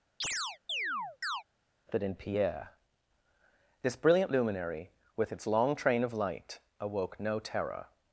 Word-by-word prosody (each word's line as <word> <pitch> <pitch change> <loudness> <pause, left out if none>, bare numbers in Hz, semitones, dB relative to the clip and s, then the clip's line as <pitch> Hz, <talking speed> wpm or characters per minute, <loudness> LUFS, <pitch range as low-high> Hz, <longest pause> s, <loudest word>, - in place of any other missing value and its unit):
But 115 -3 0
in 95 -2 -2
Pierre, 100 +2 -1 1.1
this 125 -2 0
brilliant 175 +3 +6
luminary, 95 - 0 0.2
with - - 0
its - - -11
long 115 +7 +4
train 120 -3 +4
of 120 -2 0
light, 105 -3 -3 0.2
awoke 105 -3 -3
no 110 +1 -1
terror. 110 - -4
110 Hz, 110 wpm, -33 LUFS, 100-125 Hz, 1.1 s, brilliant